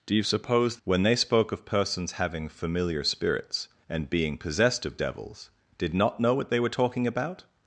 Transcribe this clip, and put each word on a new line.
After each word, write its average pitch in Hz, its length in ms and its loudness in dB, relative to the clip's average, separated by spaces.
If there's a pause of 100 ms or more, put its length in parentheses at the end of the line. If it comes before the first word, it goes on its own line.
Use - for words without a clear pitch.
"Do 101 80 2
you 107 80 4
suppose 120 600 0
when 92 200 2
they 113 100 4
spoke 113 380 2
of 98 120 -8
persons 92 480 -2
having 82 360 -4
'familiar 85 560 -2
spirits,' - 640 -2 (200)
and 80 220 -4
being 80 260 0
'possessed 90 480 0
of 69 140 -6
devils,' - 540 -8 (260)
did 85 180 -2
not 101 260 2
know 120 140 4
what 135 160 -2
they 120 80 2
were 120 120 0
talking 123 360 0
about? 127 380 -4 (220)